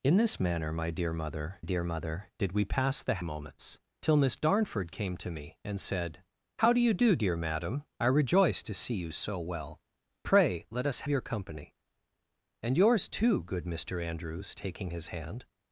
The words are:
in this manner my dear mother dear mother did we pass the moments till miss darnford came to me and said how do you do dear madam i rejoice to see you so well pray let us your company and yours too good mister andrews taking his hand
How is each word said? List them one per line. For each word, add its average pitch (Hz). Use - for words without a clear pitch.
in 156
this 226
manner 82
my 82
dear 82
mother 78
dear 87
mother 82
did 90
we 104
pass 131
the 90
moments 76
till 156
miss 139
darnford 156
came 92
to 92
me 76
and 101
said 87
how 240
do 240
you 240
do 220
dear 98
madam 82
i 117
rejoice 143
to 107
see -
you 82
so 98
well 80
pray 143
let 123
us -
your 143
company 80
and 123
yours 208
too 202
good 87
mister 87
andrews 82
taking 90
his 85
hand 87